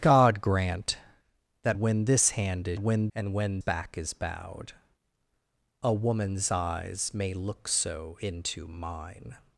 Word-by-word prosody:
God 125 -6 +8
grant 95 0 0 0.6
that 110 - +1
when 110 +1 +1
this 130 -2 +7
hand 90 -4 -3
is 90 - -3
when, 110 +1 +1
and 100 -3 -4
when 100 -1 -1
back 90 -1 -4
is 80 -3 -4
bowed, - - -9 1.1
a 115 - +3
woman's 105 -3 0
eyes 90 +2 -2
may 100 -3 -3
look 105 +3 -7
so 80 +1 0
into 85 -4 -5
mine. 85 -1 -11
100 Hz, 130 wpm, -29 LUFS, 90-110 Hz, 1.1 s, God